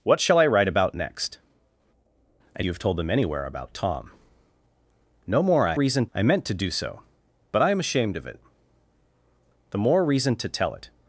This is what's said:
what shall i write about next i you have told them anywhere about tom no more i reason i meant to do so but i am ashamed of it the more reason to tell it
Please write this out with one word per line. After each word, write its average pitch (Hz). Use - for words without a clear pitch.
what 123
shall 170
i 156
write 101
about 92
next -
i -
you 90
have 85
told 92
them 82
anywhere 78
about 67
tom 82
no 127
more 160
i 80
reason 131
i 98
meant 160
to 107
do 92
so -
but 107
i 170
am 202
ashamed 113
of 65
it -
the 101
more 147
reason 135
to -
tell 85
it -